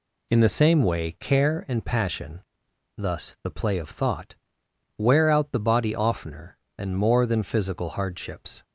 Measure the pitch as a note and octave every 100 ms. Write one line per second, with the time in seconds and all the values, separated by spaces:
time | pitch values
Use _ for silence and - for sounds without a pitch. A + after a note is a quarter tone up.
0 | _ _ _ A#2 A2+ - D3+ E3 G2+ E2+
1 | E2 - - C#3 C#3+ D#3+ - A#2+ - A#2+
2 | F#2+ - C#2+ E2 _ _ _ _ _ -
3 | G2 E2+ - - F#2 - A2 F#2+ D#2 -
4 | C3+ E2 - - _ _ _ _ _ -
5 | A2 D3 D#3 D3+ D3 A#2 G#2+ A#2 A2+ A2+
6 | A2 A#2 D#2+ C#2+ F2 _ _ - F#2+ F#2
7 | G#2+ A#2+ A#2+ A2+ G#2 A2+ F#2+ F2 E2+ G2
8 | F#2+ F2 - - - - _